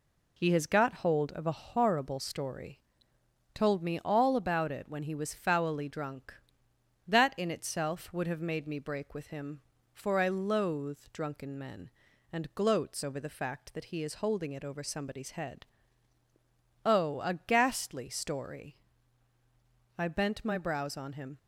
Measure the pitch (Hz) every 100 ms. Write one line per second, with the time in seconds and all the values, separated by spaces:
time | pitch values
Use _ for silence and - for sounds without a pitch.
0 | _ _ _ _ 175 170 151 202 247 -
1 | 175 151 147 - 160 151 - 240 240 156
2 | 135 135 - - 135 - - 143 _ _
3 | _ _ _ _ _ - 214 190 170 170
4 | - 208 262 262 180 170 156 135 - 147
5 | 151 151 151 - - 175 165 151 147 147
6 | 139 135 - - _ _ _ _ _ _
7 | - 220 269 220 175 156 - 175 156 170
8 | - 175 170 160 165 160 147 147 143 143
9 | 143 147 - 156 143 147 _ _ _ -
10 | 208 196 185 190 196 214 190 151 143 143
11 | - - 151 143 139 139 135 107 - _
12 | _ _ _ 165 151 - 208 208 139 -
13 | 143 139 151 - 131 123 - 160 - 170
14 | 151 - 214 208 156 139 143 139 143 156
15 | 139 135 135 - 139 - - _ _ _
16 | _ _ _ _ _ _ _ _ 220 208
17 | 160 135 - 175 - 233 254 - - 143
18 | 120 - - 139 123 139 147 _ _ _
19 | _ _ _ _ _ _ _ _ _ -
20 | 170 160 202 214 220 196 170 147 143 147
21 | 135 135 135 143